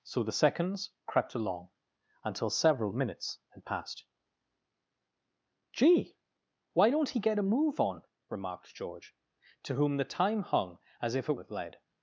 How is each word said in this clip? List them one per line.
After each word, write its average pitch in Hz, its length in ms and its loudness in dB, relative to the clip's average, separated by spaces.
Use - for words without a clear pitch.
So - 200 -2
the 110 80 -2
seconds 175 600 0
crept - 300 -2
along, 92 340 -4
until 107 260 -2
several 117 420 2
minutes 113 480 -4
had 101 120 -18
passed. - 400 -8
"Gee! - 440 6
why 196 160 6
don't 294 200 2
he 247 100 -2
get 208 200 2
a 202 40 0
move 269 360 0
on?" 98 240 -2
remarked 95 440 -8
George, 87 420 -10
to 139 120 -6
whom 143 220 0
the 139 60 0
time 208 380 -2
hung 95 380 -2
as 120 140 -2
if 131 140 -2
it 143 80 0
with 92 160 -10
lead. 90 280 -6